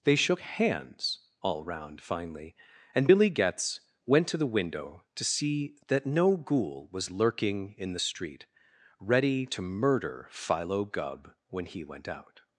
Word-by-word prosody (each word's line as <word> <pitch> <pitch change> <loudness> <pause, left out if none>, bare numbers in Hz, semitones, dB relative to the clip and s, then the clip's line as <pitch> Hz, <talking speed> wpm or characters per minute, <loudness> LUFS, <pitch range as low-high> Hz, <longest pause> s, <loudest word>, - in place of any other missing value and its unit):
They 145 -1 +7
shook 180 +5 +4
hands 220 0 -1 0.2
all 75 - -2
'round, 80 -3 -10
finally, 80 -1 -8 0.4
and 130 +2 +3
Billy 200 +6 +9
Getz 170 - 0 0.2
went 150 +7 +6
to - - -1
the 155 -3 +1
window 110 -9 -3
to - - -3
see 145 0 0
that 135 0 +1
no 175 +8 +4
ghoul 125 - -2
was 95 -1 -4
lurking 100 -1 0
in 95 -1 -6
the 90 - -7
street, - - -4 0.5
ready 130 +5 +3
to 105 - -4
murder 95 - -1
Philo 95 +5 -2
Gubb 100 - -7 0.2
when 90 -1 -6
he - - -10
went - - -14
out. - - -11
115 Hz, 155 wpm, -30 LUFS, 90-145 Hz, 0.5 s, Billy